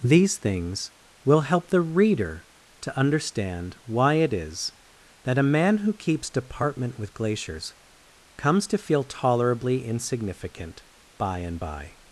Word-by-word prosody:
These 180 +9 +6
things 95 -2 -3 0.3
will 150 +3 +7
help 175 +4 0
the 185 -1 +5
reader 165 - +2 0.4
to - - -8
understand 115 - -1
why 130 +5 +3
it 160 0 +3
is 80 -1 -4 0.5
that 125 +1 0
a 140 - +5
man 165 +10 +4
who 210 +1 0
keeps 165 -7 -2
department 130 -1 -4
with 105 -2 -9
glaciers 105 -8 -5 0.6
comes 190 +8 +3
to 210 - +1
feel 155 -8 +1
tolerably 125 0 +1
insignificant 115 -3 -6 0.4
by 95 -3 -2
and 85 -1 -8
by. 75 -4 -10
125 Hz, 135 wpm, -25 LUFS, 100-160 Hz, 0.6 s, will